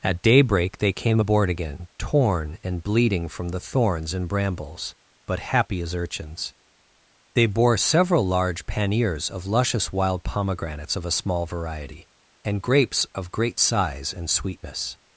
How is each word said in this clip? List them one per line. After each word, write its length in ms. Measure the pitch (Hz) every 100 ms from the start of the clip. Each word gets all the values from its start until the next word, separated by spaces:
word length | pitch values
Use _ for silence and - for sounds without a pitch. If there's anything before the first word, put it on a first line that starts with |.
At 200 | 110 87
daybreak 560 | 113 131 127 95 87 -
they 140 | 101
came 260 | - 117 113
aboard 340 | 104 104 95
again, 380 | 87 80 76 87 -
torn 600 | - 147 117 87 76 80
and 220 | 95 90
bleeding 440 | 98 107 120 95 82
from 200 | - 90
the 120 | 87
thorns 540 | - 135 113 85 80
and 140 | 92 87
brambles, 680 | 101 98 85 76 85 - - _ _ -
but 140 | 90
happy 400 | - 123 - 92
as 140 | 85
urchins. 580 | 87 87 - 78 80 - _ _ _ _ _ _ _ _
They 120 | - 117
bore 300 | 104 120 110
several 500 | - 160 180 165 92
large 400 | 92 92 87 -
panniers 600 | - 101 110 110 76 -
of 180 | 95 92
luscious 460 | 110 123 113 -
wild 300 | 95 95 92
pomegranates 760 | - 104 98 92 80 76 80 95
of 80 |
a 60 | 87
small 360 | - 101 87 85
variety, 600 | 87 82 78 71 82 - _ _ _
and 180 | 107 101
grapes 440 | - 139 131 - -
of 180 | - 92
great 260 | - 117 -
size 560 | - 110 87 69 71
and 160 | - 85
sweetness. 680 | - 95 92 71 - - - _